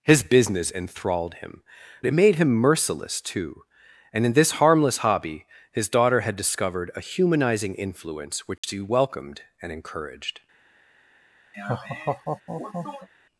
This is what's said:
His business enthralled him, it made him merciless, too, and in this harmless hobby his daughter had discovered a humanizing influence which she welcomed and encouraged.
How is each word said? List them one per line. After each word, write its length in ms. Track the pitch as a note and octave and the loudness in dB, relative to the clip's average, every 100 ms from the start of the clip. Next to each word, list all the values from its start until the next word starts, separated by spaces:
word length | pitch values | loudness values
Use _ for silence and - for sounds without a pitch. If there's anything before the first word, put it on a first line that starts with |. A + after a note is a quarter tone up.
His 200 | - D3+ | 6 4
business 480 | - B2+ G#2+ F#2 E2 | 8 4 4 -2 -4
enthralled 640 | F#2+ F2+ - G2 F2 E2+ | -6 -10 -6 -2 -2 -4
him, 260 | - - - _ - - - | -10 -16 -18 _ -20 -20 -6
it 80 | B2 | 0
made 220 | D3+ G#3 | 4 4
him 180 | D#3+ D3+ | 6 4
merciless, 680 | A2+ C3 D#3 - D#2+ - - | 4 4 2 0 -4 -8 -10
too, 420 | - G#2 F2 - _ _ _ _ _ | -8 -8 -8 -12 _ _ _ _ _
and 120 | A2 | 0
in 80 | A#2+ | 4
this 260 | B2+ D#3+ - | 4 2 4
harmless 400 | D3+ D#3+ C#3+ - | 6 6 4 2
hobby 480 | A2+ F#2+ E2 D#2 _ - _ | 0 0 -2 -10 _ -20 _
his 180 | B2 G#2 | -6 0
daughter 320 | A#2+ B2 B2 | 2 4 2
had 140 | G#2+ | 0
discovered 560 | G2 G2 - F#2+ F2+ F2 | -4 -6 -2 -2 -2 -8
a 60 | - | -10
humanizing 760 | - - F3+ D#3 B2+ A2 G2+ | -10 0 2 4 2 0 -4
influence 720 | F#2+ G2 F2+ D#2+ D#2 D2 - - | -6 -8 -8 -10 -10 -10 -12 -10
which 200 | F#2+ - | -10 -8
she 140 | G2+ | -10
welcomed 600 | G2 B2 C3+ - C#2+ C#2+ - _ | -2 0 0 -4 -14 -18 -20 _
and 100 | F2 | -12
encouraged. 720 | D#2+ - E2 D2 C2 - - _ _ _ _ _ _ _ _ _ _ _ G#2 G#2 A#2 - B2 - - - D#3 - E3 - F3+ E3 C#4 - _ _ | -12 -12 -12 -12 -10 -12 -14 _ _ _ _ _ _ _ _ _ _ _ -14 -8 -8 -8 -8 -6 -6 -8 -10 -10 -12 -10 -10 -12 -14 -20 _ _